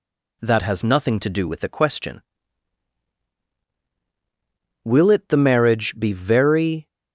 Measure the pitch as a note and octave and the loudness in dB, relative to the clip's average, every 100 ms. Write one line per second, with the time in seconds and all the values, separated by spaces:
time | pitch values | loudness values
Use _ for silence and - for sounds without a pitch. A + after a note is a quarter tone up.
0 | _ _ _ _ A2+ A2+ F#2+ F#2+ A2+ C3+ | _ _ _ _ -2 0 0 -4 0 0
1 | - G#2+ G#2 F#2 E2+ E2 - - D3+ - | 0 -4 -4 -4 -4 -6 -8 -2 -4 -2
2 | - - _ _ _ _ _ _ _ _ | -10 -14 _ _ _ _ _ _ _ _
3 | _ _ _ _ _ _ _ _ _ _ | _ _ _ _ _ _ _ _ _ _
4 | _ _ _ _ _ _ _ _ A2+ B2+ | _ _ _ _ _ _ _ _ 0 2
5 | F#3+ G#3 _ D3 C#3 B2 A#2 A2+ A2 A2 | 4 2 _ 2 4 4 2 0 -4 -4
6 | A2 F2+ F2+ A#2 C#3+ D#3+ D#3+ D#3+ _ _ | -6 -4 0 2 4 2 0 -6 _ _
7 | _ | _